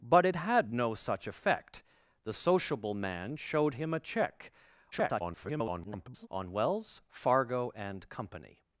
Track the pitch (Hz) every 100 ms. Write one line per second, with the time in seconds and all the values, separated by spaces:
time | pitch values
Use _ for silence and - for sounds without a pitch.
0 | 120 175 185 180 180 240 117 117 120 110
1 | - 101 - - 208 110 - - _ _
2 | _ _ 110 107 - 180 - 135 104 101
3 | 98 87 98 147 - 151 151 120 160 160
4 | - 233 - _ - _ _ _ _ -
5 | 110 113 87 85 - 151 113 87 90 101
6 | - - - 95 90 98 123 208 220 -
7 | _ - 135 127 120 123 123 110 101 98
8 | - - 104 85 90 85 _ _